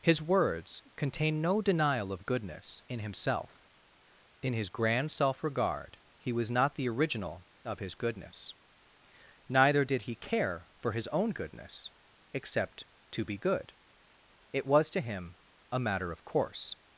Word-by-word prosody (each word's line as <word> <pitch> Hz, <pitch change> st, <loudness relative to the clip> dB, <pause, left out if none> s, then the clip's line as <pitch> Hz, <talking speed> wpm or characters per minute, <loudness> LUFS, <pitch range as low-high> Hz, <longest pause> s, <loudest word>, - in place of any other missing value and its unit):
His 165 Hz, -2 st, +6 dB
words 155 Hz, -, +2 dB
contain 155 Hz, +1 st, 0 dB
no 185 Hz, +6 st, +3 dB
denial 150 Hz, -, +3 dB
of 95 Hz, 0 st, -7 dB
goodness 125 Hz, -6 st, -4 dB
in 125 Hz, -3 st, -5 dB
himself: 105 Hz, -2 st, -1 dB, 0.8 s
in 130 Hz, -1 st, -1 dB
his 110 Hz, -4 st, -1 dB
grand 115 Hz, -, +2 dB
self 135 Hz, -2 st, +4 dB
regard 155 Hz, -3 st, -1 dB, 0.2 s
he 125 Hz, -, -5 dB
was 120 Hz, -1 st, 0 dB
not 125 Hz, +4 st, +3 dB
the 130 Hz, -4 st, 0 dB
original 110 Hz, -, -1 dB, 0.2 s
of -, -, -6 dB
his 95 Hz, -3 st, -5 dB
goodness, 115 Hz, -6 st, -4 dB, 0.9 s
neither 135 Hz, +2 st, +7 dB
did 135 Hz, -1 st, 0 dB
he 120 Hz, -, -6 dB
care 225 Hz, -, -1 dB
for 120 Hz, -, -1 dB
his 115 Hz, 0 st, -3 dB
own 220 Hz, +3 st, +2 dB
goodness, -, -, -3 dB, 0.4 s
except -, -, 0 dB, 0.3 s
to -, -, -2 dB
be 105 Hz, -, -5 dB
good: -, -, -1 dB, 0.8 s
it 135 Hz, 0 st, 0 dB
was 150 Hz, +3 st, +6 dB
to -, -, 0 dB
him 90 Hz, -6 st, -7 dB, 0.4 s
a 125 Hz, -, +2 dB
matter 95 Hz, -7 st, -1 dB
of -, -, -15 dB
course. -, -, 0 dB
125 Hz, 150 wpm, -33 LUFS, 105-150 Hz, 0.9 s, neither